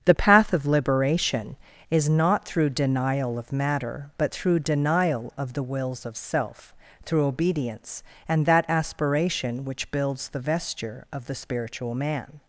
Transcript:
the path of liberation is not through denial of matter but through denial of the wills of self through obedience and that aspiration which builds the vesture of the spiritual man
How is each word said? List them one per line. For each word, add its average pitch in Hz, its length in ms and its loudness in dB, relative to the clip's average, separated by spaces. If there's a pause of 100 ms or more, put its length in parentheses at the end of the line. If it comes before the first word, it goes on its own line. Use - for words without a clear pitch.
the 175 100 8
path 208 400 6
of 143 120 -2
liberation 135 920 0 (320)
is 151 180 4
not 160 380 4
through 151 240 2
denial 131 680 0
of 120 140 -8
matter 139 640 -2
but 151 160 0
through 175 280 0
denial 147 800 0
of 127 180 -6
the 143 80 -4
wills 131 420 -6
of 113 120 -8
self - 580 -6 (300)
through 156 200 2
obedience 139 760 -2 (260)
and 156 160 2
that 165 220 6
aspiration 147 960 0
which 135 280 -8
builds 139 380 -2
the 139 100 -6
vesture 131 760 -6
of 135 120 -8
the 135 100 -6
spiritual 120 600 -6
man 143 540 -4